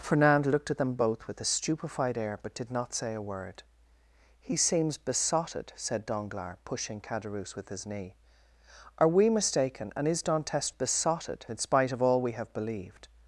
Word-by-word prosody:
Fernand 150 -2 +6
looked 145 +2 +1
at 150 - -3
them 130 -3 0
both 115 0 0
with - - -10
a - - -8
stupefied 150 -6 0
air, 105 -2 -4
but 110 - -10
did 125 -1 -8
not 120 0 -4
say 115 -2 -2
a 110 - -6
word. 95 -3 -9 0.8
"He - - -4
seems 160 -3 +4
besotted," 160 +6 0
said 110 -3 -3
Danglars, 100 -5 -6
pushing 110 -5 -5
Caderousse 105 -3 -7
with 100 - -10
his 95 -2 -8
knee. 100 -3 -9 0.8
"Are 160 - +7
we 195 +6 +7
mistaken, 130 - +1
and 145 +3 0
is 165 0 +1
Dantès 155 -3 0
besotted 160 +5 0
in 115 - -8
spite 135 +2 +3
of 125 -1 -5
all 125 0 +5
we 125 -1 -1
have 115 0 -9
believed?" 110 - -7
125 Hz, 175 wpm, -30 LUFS, 105-150 Hz, 0.8 s, Are